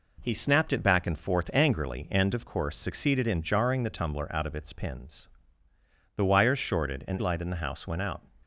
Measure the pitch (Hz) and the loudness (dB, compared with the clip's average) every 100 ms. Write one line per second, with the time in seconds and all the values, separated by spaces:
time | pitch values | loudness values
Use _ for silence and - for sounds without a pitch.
0 | _ - - 110 - 143 - 120 98 90 | _ -8 -2 0 4 4 4 2 4 4
1 | - 80 - 90 - 139 156 85 67 64 | 2 -4 0 0 2 2 2 2 -2 -6
2 | 76 95 95 117 - 90 73 - - - | -2 2 2 0 -4 -2 -2 -2 -4 0
3 | 147 135 117 87 80 104 123 131 117 - | 0 0 0 -2 2 2 2 0 -2 -2
4 | 80 73 71 78 78 73 - - 82 64 | -2 -2 -4 -4 -4 -6 -10 -6 -6 -6
5 | - - - - _ _ _ _ _ _ | -12 -16 -18 -20 _ _ _ _ _ _
6 | _ - 98 98 113 139 - 87 69 67 | _ -2 4 6 6 2 0 0 0 -4
7 | - - 101 85 87 87 73 67 - 85 | -4 -2 0 -2 -2 -4 -4 -6 -6 -4
8 | 98 - - - | -4 -6 -12 -20